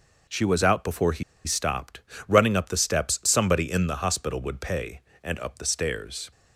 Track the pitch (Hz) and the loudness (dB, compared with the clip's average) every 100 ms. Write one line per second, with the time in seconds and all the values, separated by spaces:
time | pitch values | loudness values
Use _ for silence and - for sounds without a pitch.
0 | _ _ _ - 104 90 92 107 - 85 | _ _ _ -2 2 4 4 2 -2 0
1 | 87 80 - _ - - 78 65 - - | 0 0 -8 _ -6 -2 -2 -4 -8 -20
2 | _ - - 104 110 98 - 90 - 82 | _ -18 6 6 8 2 0 -2 0 0
3 | - - - - 101 82 80 90 87 73 | 0 -2 2 2 4 2 2 0 0 0
4 | 92 - - 65 67 67 - 85 58 - | -2 -2 -4 -6 -6 -8 -6 -6 -6 -14
5 | _ _ - 82 65 - - - 80 58 | _ _ -12 -8 -10 -8 -6 -4 -4 -4
6 | 50 - - _ _ | -8 -12 -12 _ _